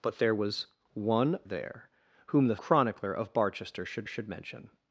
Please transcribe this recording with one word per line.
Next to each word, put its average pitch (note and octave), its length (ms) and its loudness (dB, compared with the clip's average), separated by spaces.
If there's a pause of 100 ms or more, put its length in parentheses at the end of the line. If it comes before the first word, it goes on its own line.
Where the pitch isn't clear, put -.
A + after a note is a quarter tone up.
But A2+ 160 -4
there A2+ 180 4
was G#2 320 -2 (260)
one A2+ 500 2
there - 460 -8 (380)
whom C#3 200 4
the A2 80 0
chronicler A2+ 580 2
of G#2+ 200 -4
Barchester F#2+ 520 -2
should G#2+ 220 -8
should G#2+ 220 -8
mention. G#2+ 440 -12 (200)